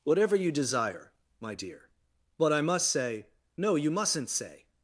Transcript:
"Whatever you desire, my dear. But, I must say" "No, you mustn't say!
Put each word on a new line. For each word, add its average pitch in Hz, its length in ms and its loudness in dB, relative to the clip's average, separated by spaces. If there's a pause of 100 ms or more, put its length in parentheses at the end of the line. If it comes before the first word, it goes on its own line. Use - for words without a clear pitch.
"Whatever 190 320 4
you 185 160 2
desire, 120 600 -2 (280)
my 110 140 -10
dear. 92 360 -14 (480)
But, 156 160 4
I 147 80 2
must 170 280 0
say" 120 380 -2 (300)
"No, 190 180 2
you 151 160 0
mustn't 170 380 -2
say! 78 360 -8 (180)